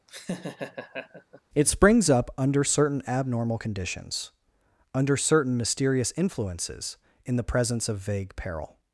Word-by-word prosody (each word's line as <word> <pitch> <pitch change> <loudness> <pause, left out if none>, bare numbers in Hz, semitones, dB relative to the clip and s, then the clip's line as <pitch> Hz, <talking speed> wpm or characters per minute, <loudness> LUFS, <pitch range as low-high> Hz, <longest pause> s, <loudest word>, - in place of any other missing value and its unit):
It 150 -1 +4
springs 200 0 +7
up 125 -4 +4
under 140 +1 +2
certain 145 -1 +2
abnormal 120 -3 -2
conditions, 100 -5 -6 0.6
under 135 +1 +2
certain 135 -6 +3
mysterious 130 +2 +1
influences 115 - -4 0.3
in 125 -1 -1
the 120 - -2
presence 120 -1 -1
of 105 - -3
vague 100 0 -6
peril. - - -10
125 Hz, 115 wpm, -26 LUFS, 115-140 Hz, 0.6 s, springs